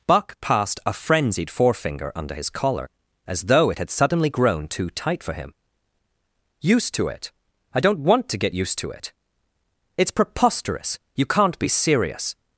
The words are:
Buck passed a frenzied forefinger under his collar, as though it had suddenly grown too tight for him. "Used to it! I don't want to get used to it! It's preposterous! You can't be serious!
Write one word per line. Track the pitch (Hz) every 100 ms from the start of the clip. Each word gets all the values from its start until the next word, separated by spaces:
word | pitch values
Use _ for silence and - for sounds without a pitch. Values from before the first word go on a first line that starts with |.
| -
Buck | 190 - -
passed | - 113 101 -
a | -
frenzied | 104 - 160 131 90 82
forefinger | - 123 117 80 71 73
under | - 73
his | 73 71
collar, | - 135 98 64 _ _ _ -
as | 90
though | 90 143 143
it | 85
had | 87
suddenly | - 139 170 156
grown | 131 123 80 76
too | - 87
tight | - 151 180
for | -
him. | 78 69 _ _ _ _ _ _ _ _ _ _ _
"Used | 160 233 -
to | - 82
it! | - - _ _ _ _
I | 131
don't | 185 196
want | 143 240 -
to | 104
get | 101
used | 90 92 -
to | 76
it! | - - _ _ _ _ _ _ _ _ -
It's | 180
preposterous! | - 202 - 240 - - 85 - - _ -
You | 135
can't | 202 196 -
be | -
serious! | - - 139 90 - - - _